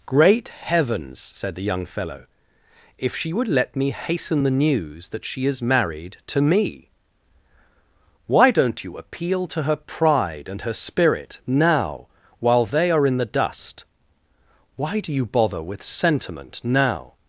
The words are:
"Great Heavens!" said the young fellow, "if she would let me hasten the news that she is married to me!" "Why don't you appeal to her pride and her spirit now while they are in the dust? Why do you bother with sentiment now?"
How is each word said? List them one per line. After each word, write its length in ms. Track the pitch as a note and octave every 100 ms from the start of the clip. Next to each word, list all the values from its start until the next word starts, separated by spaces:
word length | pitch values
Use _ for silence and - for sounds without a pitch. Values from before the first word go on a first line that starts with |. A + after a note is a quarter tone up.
"Great 440 | - C3 E3 A#3 -
Heavens!" 680 | - - E3+ B2+ G#2 C2+ C2
said 360 | - - G2+
the 80 | F2
young 220 | G2 F#2
fellow, 400 | F2 - F2 C#2 - _ _ _ _ _ _ _
"if 180 | B2+
she 180 | - E3
would 140 | F3+ A#3
let 280 | C3+ B2
me 160 | C3+ C3+
hasten 520 | - - E3+ - D3+
the 80 | C#3
news 600 | C3 D3+ B2+ D#2 D#2 -
that 140 | -
she 220 | - B2+ C3
is 160 | C3
married 540 | A#2+ C3 F#2 D#2 F2 - -
to 140 | C#3+
me!" 480 | C#3+ F#3+ F3 C#2 _ _ _ _ _ _ _ _ _ _ _ _ _ _ -
"Why 240 | C#3 B3+
don't 320 | E3+ B2+ -
you 120 | F#2+ D2+
appeal 500 | - - F3 F#3 F3+
to 160 | E3
her 120 | C#3+ D#3
pride 720 | - - D#3+ C#3+ F2+ D#2 C#2
and 140 | G2+
her 100 | A#2+
spirit 680 | G#2+ - - E3 E2 C#2+ - -
now 600 | C3+ E3 D3+ F2 C2+ - _ _ _
while 260 | A#2 A#2+
they 260 | A2 C#3+ F3
are 160 | D#3+ C#3
in 120 | B2+
the 80 | A#2+
dust? 580 | D3+ G2 - - - - _ _ _ _ _ _ _ _ -
Why 240 | D3+ G#3
do 120 | F#3
you 140 | C#3 A#2+
bother 360 | B2 G#2+ E2+
with 200 | E2 G2+
sentiment 800 | - - E3+ D3 - D#2 C2+ -
now?" 500 | A#2+ C3 C3+ E2+ B1+ _